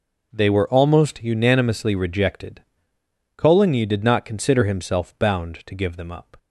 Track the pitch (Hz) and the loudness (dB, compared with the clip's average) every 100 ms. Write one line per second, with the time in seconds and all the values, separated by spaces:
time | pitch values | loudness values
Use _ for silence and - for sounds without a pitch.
0 | _ _ _ 107 104 101 92 127 143 156 | _ _ _ -2 2 2 2 2 4 4
1 | 151 - 117 113 120 131 120 107 113 95 | 2 -4 -6 0 2 2 0 -2 -4 -2
2 | 90 95 92 - 98 - _ _ _ _ | -2 0 -2 -2 -18 -18 _ _ _ _
3 | _ _ _ - 151 180 202 127 107 104 | _ _ _ 0 4 4 4 0 0 0
4 | 110 120 - 110 - 127 101 95 - 90 | 2 0 -2 -6 0 2 0 -2 -2 -4
5 | - _ 107 95 85 80 - 95 95 85 | -4 _ -2 -2 -6 -14 -16 -8 -8 -8
6 | 85 85 _ - _ | -14 -14 _ -20 _